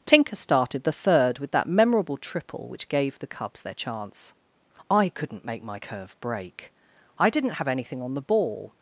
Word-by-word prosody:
Tinker 295 -7 +8
started 130 -6 +2
the 160 - +2
third 140 -7 +3
with 140 - -8
that - - +2
memorable 210 -5 +4
triple - - -7
which 65 - -8
gave 140 -2 0
the - - -10
Cubs - - -9
their - - -9
chance. 105 -3 -7 0.6
I 205 -1 +6
couldn't 155 -3 -9
make 115 -1 -7
my 105 -2 -9
curve 100 -2 -12
break. 110 -7 -8 0.5
I 210 - +6
didn't 265 -3 +1
have - - -5
anything 130 0 -3
on 125 +1 -6
the 140 - -4
ball. 215 +9 0
140 Hz, 185 wpm, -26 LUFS, 120-195 Hz, 0.6 s, Tinker